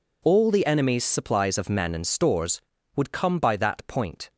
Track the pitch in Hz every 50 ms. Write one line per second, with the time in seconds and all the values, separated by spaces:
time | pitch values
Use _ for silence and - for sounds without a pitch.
0 | _ _ _ _ _ 165 185 214 226 226 202 202 - 151 151 151 135 131 123 120
1 | - - - - - - 120 101 98 98 - - 95 - 104 101 90 82 82 82
2 | 90 - - - 175 151 104 85 82 82 - - _ _ _ _ _ _ _ -
3 | 139 - - - - 180 180 165 139 120 107 95 107 104 - - - - - 135
4 | 113 85 - _ - - _